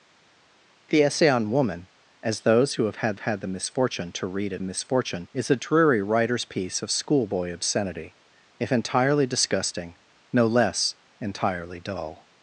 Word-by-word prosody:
The 150 -2 +6
"Essay 150 +2 +5
on 115 -5 +1
Woman," 100 - 0 0.4
as 110 -2 -2
those 115 +6 +4
who - - 0
have 100 - -4
had 110 -4 -2
had 110 -4 -3
the 105 - -7
misfortune 95 0 -3
to - - -5
read 100 +1 -4
it 95 0 -7
misfortune, 95 0 -3
is 125 -4 -4
a 145 - +6
dreary 150 -3 +4
writer's 115 +3 +1
piece 95 0 -4
of 110 -1 -5
schoolboy 100 - 0
obscenity, 85 -1 -3 0.4
if - - -2
entirely 130 +4 +3
disgusting, 90 -8 -1 0.4
no 120 -2 +5
less 115 -4 +2 0.3
entirely 90 -3 -4
dull. 85 -4 -10
110 Hz, 150 wpm, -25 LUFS, 95-125 Hz, 0.4 s, The